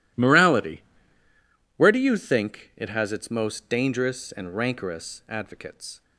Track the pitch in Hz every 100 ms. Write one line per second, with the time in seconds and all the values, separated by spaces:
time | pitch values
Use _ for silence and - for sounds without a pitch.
0 | _ - 123 156 180 123 82 82 _ _
1 | _ _ _ _ _ _ _ - 180 254
2 | 269 214 - 123 104 - - _ 107 110
3 | 104 107 - 117 107 - _ 117 135 123
4 | 127 127 - - 90 92 123 127 92 82
5 | - - _ 110 98 - 78 _ - -
6 | _